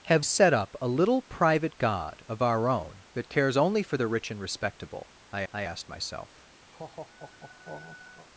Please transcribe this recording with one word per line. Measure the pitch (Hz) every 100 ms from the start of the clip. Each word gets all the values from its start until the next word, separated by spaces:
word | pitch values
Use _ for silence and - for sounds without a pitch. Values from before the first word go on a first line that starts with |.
Have | - 165
set | 151 - 185
up | 127 98 -
a | 127
little | 131 190 254
private | - - 165 156 156 -
god | 117 95 78 - -
of | 113
our | 123 113 120
own | 120 78 71 -
that | 123 -
cares | 151 135 131
only | 170 214
for | 190 135
the | 117
rich | 113 -
and | 107
respectable?' | 95 - 101 - 82 - - - -
I | 101 95
I | 104
asked | 98 - -
myself. | - - - - - - - - - 160 - 151 - 151 - - - - - 82 1077 - - -